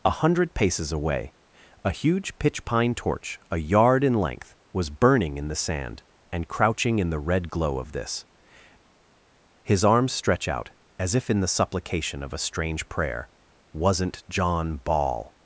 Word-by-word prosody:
A - - +6
hundred 175 +2 +2
paces 90 - +1
away 75 -3 -3 0.5
a - - +1
huge 185 +6 0
pitch 150 - 0
pine 120 0 +2
torch - - -4
a - - -2
yard 110 - +5
in 135 -3 +5
length 90 - -2 0.2
was 90 -5 -2
burning 90 - +4
in 75 +1 -6
the 75 - -5
sand, 70 -5 -4 0.3
and 85 -1 -5
crouching 110 +1 +2
in 90 -4 0
the 80 -2 -2
red 85 +3 -1
glow 80 -5 -2
of 65 - -8
this, - - -6 1.4
his 105 -1 +3
arms 120 +5 +6
stretch - - 0
out - - -4 0.3
as 90 +5 -1
if 130 - 0
in 110 -3 +3
the 95 - 0
supplication 70 -4 -1
of 70 - -9
a - - -6
strange 80 +1 -3
prayer, - - -4 0.4
wasn't 90 +2 0
John 85 -4 0
Ball! - - -1
90 Hz, 165 wpm, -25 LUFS, 80-115 Hz, 1.4 s, A